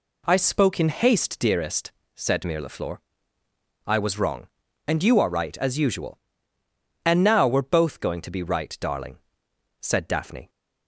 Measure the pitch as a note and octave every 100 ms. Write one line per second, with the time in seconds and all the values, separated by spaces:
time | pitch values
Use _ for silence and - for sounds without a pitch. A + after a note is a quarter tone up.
0 | _ _ - F#3 - - G3 - D#3+ -
1 | B3 A#3+ - - A2+ F2+ D#2 - - _
2 | _ - - F2+ F2+ D#2 C#2 - C#2+ F2
3 | _ _ _ _ _ _ _ _ - G#2+
4 | G#2 G2 F2+ C2 - _ _ _ - D#3+
5 | G3 A#3 G2 E2+ E2 - C3+ B2+ C#3+ F#2+
6 | C#2 - _ _ _ _ _ _ _ _
7 | E3 E3+ G3 A3 C3 C3+ C3 E3+ E3 -
8 | F#2+ E2+ F2 F#2 F2 E2+ D#2 - E2+ C#2
9 | C2 B1+ _ _ _ _ _ _ - G#2
10 | E2 E2 - C2+ - _ _ _